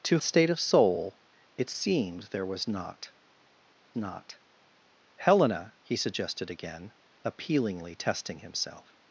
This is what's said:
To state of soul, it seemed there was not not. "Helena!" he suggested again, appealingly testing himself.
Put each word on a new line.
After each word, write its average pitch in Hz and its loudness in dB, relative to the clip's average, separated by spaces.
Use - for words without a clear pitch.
To 170 4
state 165 4
of 170 0
soul, 95 4
it 123 -2
seemed 98 -2
there 98 -6
was 92 -6
not 90 -6
not. 95 -8
"Helena!" 117 4
he 120 -2
suggested 95 -6
again, 85 -12
appealingly 101 -2
testing - -4
himself. - -10